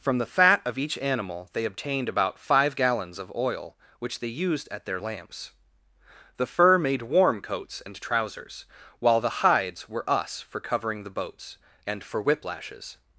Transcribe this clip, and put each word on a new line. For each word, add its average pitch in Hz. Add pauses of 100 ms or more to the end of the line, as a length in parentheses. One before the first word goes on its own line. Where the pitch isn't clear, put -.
From 127
the 120
fat 185
of 120
each 151
animal 98
they 113
obtained 127
about 95
five 139
gallons 113
of 95
oil, 104 (220)
which 123
they 117
used 151
at 104
their 92
lamps. 92 (840)
The 127
fur 180
made 139
warm 131
coats -
and 101
trousers, - (320)
while 117
the 113
hides 101
were 110
us 123
for -
covering 107
the 98
boats - (300)
and 104
for -
whiplashes. 92 (220)